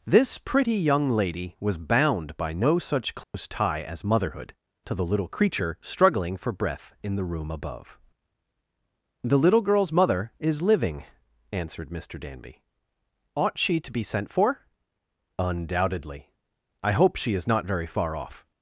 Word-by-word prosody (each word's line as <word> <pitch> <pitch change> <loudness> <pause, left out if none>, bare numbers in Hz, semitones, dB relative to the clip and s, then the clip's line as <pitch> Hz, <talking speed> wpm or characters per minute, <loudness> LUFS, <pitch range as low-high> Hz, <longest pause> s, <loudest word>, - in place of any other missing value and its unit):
This 225 +8 +6
pretty 250 -5 +2
young 145 -6 +3
lady 90 -5 -2
was 105 -2 -1
bound 80 -1 +1
by 80 -2 -3
no 140 - +3
such 145 -8 -1
close - - -8
tie - - -1
as 85 -2 -8
motherhood 105 -2 -1 0.3
to - - -4
the 90 - -2
little 100 0 -1
creature 95 - 0
struggling 95 - +3
for - - -4
breath - - -5
in 100 -1 -3
the 95 - -2
room 80 -3 -5
above. 80 -3 -10 1.2
"The 140 +3 +4
little 180 +10 +6
girl's 200 -4 +2
mother 115 - +3
is 155 0 0
living," 175 - +2 0.5
answered 85 -4 -6
Mister - - -9
Danby." 65 -4 -14 0.7
Ought - - 0
she 170 - +3
to 130 - -13
be 120 -1 -2
sent 100 - -2
for?"" - - +1 0.7
Undoubtedly. 90 -4 -3 0.5
I 105 +2 +2
hope 180 - +4
she 115 - -1
is 90 -2 -3
not 110 -4 +2
very 90 -3 -3
far - - -2
off." - - -10
100 Hz, 155 wpm, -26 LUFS, -, 1.2 s, This